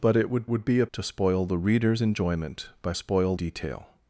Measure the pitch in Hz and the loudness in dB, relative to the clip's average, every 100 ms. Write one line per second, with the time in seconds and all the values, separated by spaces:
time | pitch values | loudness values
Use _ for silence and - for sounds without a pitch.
0 | 117 113 104 123 113 117 110 123 117 - | 4 2 2 -2 -2 -2 2 2 0 -4
1 | - - 95 92 90 90 95 113 113 113 | -10 0 2 2 0 0 2 2 2 2
2 | 110 104 87 85 78 - - _ 90 85 | 0 0 0 -2 -4 -10 -18 _ -6 -6
3 | - 98 92 92 85 - 78 60 - _ | 0 0 2 0 -4 -6 -10 -10 -14 _